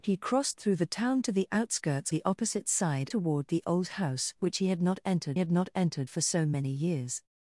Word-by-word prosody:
He 200 Hz, -3 st, +1 dB
crossed 265 Hz, -, 0 dB
through 200 Hz, -3 st, +1 dB
the 170 Hz, -1 st, 0 dB
town 250 Hz, +8 st, +1 dB
to 240 Hz, -, -1 dB
the 195 Hz, -3 st, +1 dB
outskirts 175 Hz, -10 st, 0 dB
the 160 Hz, -1 st, -1 dB
opposite 210 Hz, +1 st, -1 dB
side 140 Hz, -8 st, +2 dB
toward 155 Hz, -, -1 dB
the 165 Hz, 0 st, -1 dB
old 175 Hz, +1 st, +1 dB
house 145 Hz, -10 st, -2 dB
which 185 Hz, 0 st, -1 dB
he 190 Hz, -, +2 dB
had 185 Hz, -2 st, 0 dB
not 185 Hz, +2 st, +2 dB
entered 175 Hz, -4 st, -1 dB
had 180 Hz, -2 st, +1 dB
not 180 Hz, +2 st, +2 dB
entered 155 Hz, -8 st, -1 dB
for 170 Hz, -, -5 dB
so 160 Hz, +1 st, +3 dB
many 140 Hz, -2 st, -1 dB
years. 135 Hz, -4 st, -2 dB
175 Hz, 215 wpm, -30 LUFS, 150-195 Hz, -, so